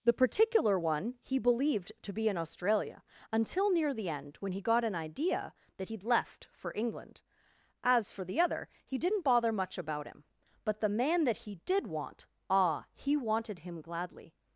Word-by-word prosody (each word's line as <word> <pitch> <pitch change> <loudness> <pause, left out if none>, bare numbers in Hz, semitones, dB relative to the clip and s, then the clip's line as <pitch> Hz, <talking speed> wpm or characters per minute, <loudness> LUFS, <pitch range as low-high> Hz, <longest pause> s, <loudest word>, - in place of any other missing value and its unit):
"The 235 0 +6
particular 260 - +4
one 170 +9 -1
he 265 +1 -1
believed 245 -4 +2
to 200 - -3
be 220 0 -1
in 195 - -2
Australia, 180 +6 -1 0.3
until 365 - +3
near 320 -6 +3
the 220 -7 -4
end, 145 -2 -6
when 195 -1 -4
he 195 +2 -4
got 230 +3 +3
an 220 -4 0
idea 170 - -2 0.2
that 190 +1 -7
he'd 220 -4 -7
left 235 +1 0
for - - -7
England; 230 +1 -4 0.6
as 245 -4 +4
for 190 - -6
the 185 - -4
other, 350 0 +2 0.2
he 265 - -3
didn't 375 +3 +1
bother 240 -4 +4
much 190 -3 -2
about 150 -3 -4
him. 145 - -15 0.4
But 215 -1 -1
the 210 - +3
man 290 +11 +2
that 235 -5 0
he 195 -5 -9
did 390 +2 +2
want! - - -6 0.2
ah, 185 -6 +3
he 285 +1 0
wanted 220 - -1
him 170 -1 -8
gladly!" 170 0 -7
220 Hz, 185 wpm, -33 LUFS, 180-255 Hz, 0.6 s, The